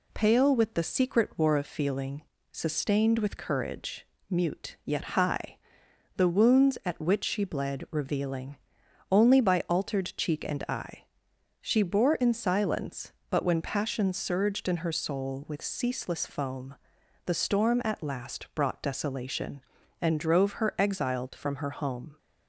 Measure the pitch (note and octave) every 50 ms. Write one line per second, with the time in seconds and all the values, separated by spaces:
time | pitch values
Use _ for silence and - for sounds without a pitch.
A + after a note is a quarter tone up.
0 | _ _ _ - G#3+ G#3 A3+ B3 C4 C#4+ C#4 A#3 A3 - _ - - - - -
1 | B3+ B3+ - A#3+ G#3 - - - D#3 D#3 D3+ D3 C#3+ - - - C#3+ C#3 C3 C3+
2 | C3+ C3+ C#3 D3+ _ _ _ _ _ _ - - - D#3+ - - - - G3+ G#3+
3 | A3 A3+ A3+ A3 G#3 G3+ - - - - D3+ C3 - C2 - - - - - -
4 | - _ _ _ _ _ F#3 E3+ F3+ D#3 - _ - - - _ _ - D3 C#3+
5 | - - - - - F3+ - - - - - _ _ _ _ _ _ _ _ _
6 | _ _ _ - F#3 F3 E3+ F#3+ A3 A#3+ B3+ C4+ C#4 C#4 C4 - _ C#3 - -
7 | D#3 D#3+ G3 G#3 - - - - G3+ F#3 - C#3 C#3 C#3 C#3 C3+ D#3+ _ - D3+
8 | C#3 C#3+ D3 C#3 C#3 C3+ C3+ C3 B2+ C#3 C#3+ _ _ _ _ _ _ _ _ _
9 | _ _ F#3+ G3+ A3+ B3 C4 C4+ A#3 G3+ F#3 F3 - - F3 F#3 G3 - - G3
10 | F3+ - - - - - D#3 - - - C#3+ C#3+ - - C3 A2+ - - - -
11 | _ _ _ _ _ _ _ _ _ _ _ _ - - - A3 G3+ E3+ G3+ G3+
12 | A#3 C#4 D#4+ - B3 A#3+ A#3 - - F#3+ F3+ G3+ G#3 E3+ G#2 - - - - -
13 | - - _ _ _ _ - - - F3 E3 E3 - - - G3+ G#3+ - - -
14 | G3+ F#3+ F3+ - - - F3+ F3+ G3+ G#3 G3 - - F#3+ F3 D#3+ E3 E3+ D#3+ -
15 | - - C#3 C3+ C3+ C3+ C3+ C3+ C#3+ - D3+ - - - - - - A#3+ B3+ -
16 | - - E3+ - - - - - C#3 C3 C3 C3 C3 C3+ C#3 _ _ _ _ _
17 | _ _ _ _ _ - E3+ - - - G3+ G3 G#3+ A#3 A#3+ B3 - A3 - -
18 | D#3+ D3 C3+ B2 A#2+ B2 - - - - _ - D3 C3 - _ - C#3+ C3 -
19 | - D3 C3 C3+ B2+ C3 - - - - C#3+ C3+ _ _ _ _ _ _ _ _
20 | - E3 D#3+ D3+ D#3+ D#3+ E3 F3+ G3 G3+ - - A3+ G#3 - - G3+ G3+ G3 -
21 | C#3 C3 B2+ B2 B2+ C3 - - - C#3+ C#3 C3 D3 C#3+ C3+ - D3 C#3 B2+ B2
22 | B2 C#3+ - _ _ _ _ _ _